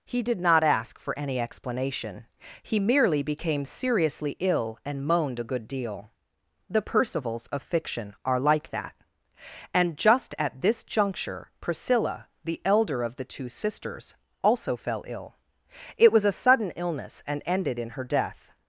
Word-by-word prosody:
He 245 -1 -3
did 235 -3 -2
not 165 -2 +5
ask 135 -6 +1
for - - -6
any 140 -3 -3
explanation. 120 -3 -4 0.4
He 215 - -1
merely 200 - +3
became 150 -1 -3
seriously 160 - +2
ill 115 -12 -1
and 140 -1 -6
moaned 150 -6 0
a 120 - -4
good 120 -2 -5
deal. 115 -6 -6 0.6
The 220 - +2
Percivals 120 - -1
of 140 -1 -5
fiction 120 - -4
are 130 -1 +1
like 150 +3 +2
that. - - -7 0.8
And 175 -3 +2
just 220 - +4
at 145 -4 -3
this 230 - +3
juncture 200 -3 -2
Priscilla, 215 +8 0 0.2
the 165 0 -4
elder 200 - +2
of 120 +1 -4
the 130 - -6
two 130 0 -4
sisters, 210 - 0 0.3
also - - +2
fell - - -5
ill. - - -10 0.6
It 460 -1 +8
was 215 - +5
a 205 - +4
sudden 230 -4 +6
illness, 170 -5 -2
and 145 0 -4
ended 175 -9 -1
in 115 -1 -5
her 130 +1 -7
death. 125 - -3
150 Hz, 155 wpm, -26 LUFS, 130-195 Hz, 0.8 s, It